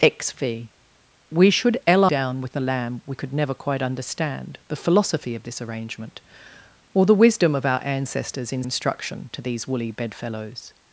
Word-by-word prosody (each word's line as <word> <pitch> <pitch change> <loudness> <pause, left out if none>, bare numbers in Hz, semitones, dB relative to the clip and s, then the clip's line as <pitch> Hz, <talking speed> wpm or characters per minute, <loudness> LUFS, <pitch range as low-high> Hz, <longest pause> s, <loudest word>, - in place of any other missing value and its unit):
X - - +4
V., 115 -3 -5 0.7
WE 185 +4 +8
SHOULD 240 +4 +3
L 190 +3 +7
DOWN 135 -6 +1
WITH 130 -1 -8
THE 145 - -4
LAMB 125 -2 -3
We 135 - -6
could 135 0 -9
never 145 -2 -1
quite 140 0 -3
understand 130 +3 -4
the 150 - -4
philosophy 165 - +1
of 115 - -10
this 120 0 -8
arrangement, 115 -1 -9 0.7
or 190 -1 +5
the 215 - +8
wisdom 215 -8 +6
of 140 - -2
our 130 -1 +2
ancestors 135 -2 -4
in 130 -1 -3
instruction 125 0 -4
to - - -9
these 120 0 -5
woolly 115 -3 -3
bedfellows. 110 0 -8
130 Hz, 170 wpm, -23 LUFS, 120-150 Hz, 0.7 s, WE